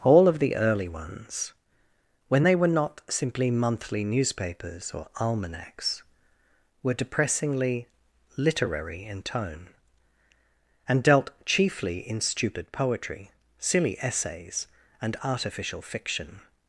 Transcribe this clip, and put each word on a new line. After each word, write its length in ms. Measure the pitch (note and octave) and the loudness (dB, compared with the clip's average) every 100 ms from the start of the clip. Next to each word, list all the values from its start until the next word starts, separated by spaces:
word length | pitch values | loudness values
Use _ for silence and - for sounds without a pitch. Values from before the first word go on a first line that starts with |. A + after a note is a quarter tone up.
All 240 | B2+ D#3+ F#3 | 10 10 10
of 120 | D#3 | 4
the 160 | C#3+ | 0
early 320 | - A2 G#2 F2+ | 2 2 2 -2
ones, 640 | D#2+ D#2+ G2 A2+ - - _ _ _ _ _ _ _ _ | -8 -12 -14 -12 -10 -10 _ _ _ _ _ _ _ _
when 180 | C3+ | 4
they 120 | F3 F3+ | 6 6
were 120 | F3 | 4
not 340 | D#3+ D3+ - - | 2 0 -6 -10
simply 400 | - B2+ B2+ B2+ | -4 -4 0 0
monthly 540 | A#2+ A#2+ A#2 - A2 | 2 2 0 -4 -4
newspapers 880 | G#2 A#2+ C3 - F#2 E2+ F2 E2+ - | 0 0 0 -2 -8 -6 -10 -10 -10
or 140 | D#2+ D#2 - | -10 -10 -4
almanacs, 840 | A2+ A2+ E2+ E2 - - - - - _ _ _ _ _ _ _ | -2 -2 -4 -8 -12 -8 -8 -8 -14 _ _ _ _ _ _ _
were 120 | C3 | -4
depressingly 920 | B2 C3 - D3 - D3 C3+ B2+ A#2+ B2 _ _ _ _ - | -2 -2 0 0 0 -2 0 0 -2 -6 _ _ _ _ 0
"literary" 680 | D3+ - G2 D2+ D#2+ E2+ | 0 2 -2 -2 -6 -10
in 180 | G#2+ G2 | -10 -10
tone, 480 | - A#2+ F#2+ D2+ F2+ _ _ _ _ _ _ _ _ _ _ _ - | -6 -4 -4 -8 -16 _ _ _ _ _ _ _ _ _ _ _ 0
and 160 | C3 | 4
dealt 280 | C3+ C#3 - _ | 6 6 4 _
chiefly 540 | - - G3 - F#2 F2+ | -2 2 2 0 -6 -6
in 240 | - A2 | -6 -4
stupid 500 | - - G#2+ - F2 | -4 -2 -2 -4 -10
poetry, 600 | - C3+ A#2 - - G2 _ _ _ | -4 -2 -2 -6 -12 -14 _ _ _
silly 380 | - F#3 D3+ F#2 | 0 2 2 0
essays 680 | B2+ - - E2 F2+ - - _ _ _ | -4 -2 -4 -8 -10 -10 -10 _ _ _
and 160 | A2+ G#2+ | -6 -4
artificial 600 | C#3 B2 G#2 - F#2+ E2+ | -4 -4 -4 -6 -8 -10
fiction. 580 | - - - - - G#2 - _ | -8 -8 -6 -8 -8 -16 -20 _